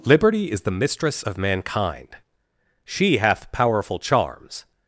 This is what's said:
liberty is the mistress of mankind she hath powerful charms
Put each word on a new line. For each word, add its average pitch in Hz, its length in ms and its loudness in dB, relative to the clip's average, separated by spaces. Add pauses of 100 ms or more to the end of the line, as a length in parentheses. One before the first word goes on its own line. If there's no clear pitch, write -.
liberty 208 480 4
is 101 100 -4
the 101 100 -4
mistress 139 500 -2
of 101 160 -6
mankind 95 760 -4 (720)
she 175 320 0
hath 104 340 0
powerful 107 480 0
charms - 680 -2 (220)